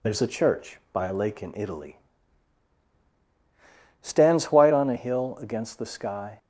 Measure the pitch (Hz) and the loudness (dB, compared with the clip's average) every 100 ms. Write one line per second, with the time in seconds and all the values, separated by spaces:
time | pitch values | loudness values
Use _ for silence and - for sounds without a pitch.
0 | 110 107 117 - 156 - - - _ 92 | -2 -2 -2 2 2 2 -6 -20 _ -4
1 | 92 98 104 104 90 - 98 78 71 - | -4 -2 -4 -4 -12 -8 -8 -8 -12 -20
2 | _ _ _ _ _ _ _ _ _ _ | _ _ _ _ _ _ _ _ _ _
3 | _ _ _ _ _ _ - _ _ _ | _ _ _ _ _ _ -20 _ _ _
4 | - - 156 165 - 151 147 143 139 120 | -2 4 6 4 4 6 6 4 0 -4
5 | 120 127 131 117 104 113 113 - 110 - | -4 -4 -4 -10 -8 -8 -8 -10 -12 -8
6 | 107 101 101 - | -8 -8 -12 -16